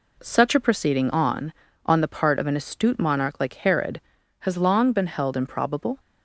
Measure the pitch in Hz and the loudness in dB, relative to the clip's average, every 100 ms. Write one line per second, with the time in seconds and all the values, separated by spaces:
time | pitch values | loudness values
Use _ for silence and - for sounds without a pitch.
0 | _ _ - - 240 285 - 208 151 135 | _ _ -2 2 4 4 2 0 0 0
1 | 131 156 139 - 156 - _ _ - 165 | 0 2 0 -2 -6 -10 _ _ 2 2
2 | 156 - 156 143 147 143 - - 226 247 | 2 0 0 2 0 -2 -6 -2 0 0
3 | 165 143 139 - 135 - 190 160 - 135 | 0 0 -2 -4 -6 -2 0 0 -2 -8
4 | _ _ _ _ - 175 180 202 254 214 | _ _ _ _ -6 0 2 2 2 0
5 | 180 - 135 135 127 - 131 147 220 269 | -2 -2 -4 -2 -4 -4 -4 -4 -6 -8
6 | _ _ | _ _